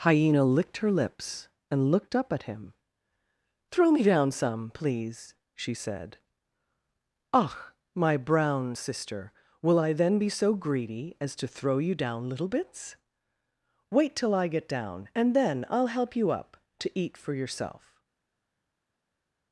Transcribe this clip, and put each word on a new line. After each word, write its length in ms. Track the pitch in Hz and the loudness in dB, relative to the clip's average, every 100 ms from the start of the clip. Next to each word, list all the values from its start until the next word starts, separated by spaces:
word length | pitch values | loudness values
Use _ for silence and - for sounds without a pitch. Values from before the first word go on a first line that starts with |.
Hyena 400 | 170 156 156 147 | 6 6 6 6
licked 340 | 135 135 185 - | 6 4 0 -4
her 140 | 214 | 0
lips 560 | 185 113 - - - - _ _ | 0 -2 -6 -12 -12 -16 _ _
and 220 | 139 135 | 0 2
looked 240 | 180 - | 2 0
up 180 | 247 262 | -4 -2
at 160 | 147 - | -6 -6
him." 240 | 107 98 _ _ _ _ _ _ _ _ _ _ | -12 -14 _ _ _ _ _ _ _ _ _ _
Throw 200 | - 339 | 4 6
me 100 | 302 | 6
down 300 | 202 165 139 | 6 6 2
some, 400 | 131 127 113 113 | 0 -2 -2 -8
please,' 640 | - 151 117 113 113 - _ _ | -4 -2 -2 -6 -10 -18 _ _
she 220 | - - | -10 -8
said." 420 | 117 - 98 90 - _ _ _ _ _ _ _ _ _ _ _ | -6 -8 -8 -12 -18 _ _ _ _ _ _ _ _ _ _ _
Ach! 160 | 262 156 - - _ _ | 2 2 -6 -18 _ _
my 240 | 185 160 147 | 0 2 0
Brown 580 | 127 160 151 139 127 | 2 2 2 0 -4
Sister, 600 | 117 - 120 - 104 104 _ _ _ | -6 -8 -8 -8 -10 -12 _ _ _
will 160 | 160 170 | 2 2
I 160 | 156 | 2
then 280 | 156 175 208 | 2 2 2
be 100 | 208 | 0
so 240 | - 202 | 0 0
greedy 640 | 208 160 139 113 110 156 - | 0 0 -2 -2 -8 -10 -8
as 160 | 143 - | -8 -6
to 100 | 131 | -10
throw 320 | - 135 135 | -4 0 0
you 160 | 170 | 0
down 340 | 190 127 117 123 | -2 -4 -4 -6
little 180 | 131 185 | -4 -2
bits? 500 | 247 370 - - - _ _ _ _ _ _ _ _ _ | -4 -4 -12 -18 -20 _ _ _ _ _ _ _ _ _
Wait 260 | 233 302 | 2 2
till 200 | - 233 | 0 0
I 120 | 196 175 | 0 0
get 200 | 156 - | -2 -4
down, 400 | 131 104 90 101 | -6 -6 -8 -8
and 200 | 233 240 | 0 2
then 300 | 254 233 131 - | 2 2 -2 -2
I'll 200 | 240 254 | -2 0
help 280 | 240 247 | -2 -4
you 140 | 240 196 | 0 0
up 280 | 110 - - _ _ | -2 -6 -20 _ _
to 140 | - | -6
eat 240 | 190 180 - | -4 -6 -6
for 160 | - | -8
yourself. 640 | 139 131 - 107 - _ _ _ _ _ _ _ _ _ _ _ _ _ _ _ _ _ | -6 -6 -6 -8 -8 _ _ _ _ _ _ _ _ _ _ _ _ _ _ _ _ _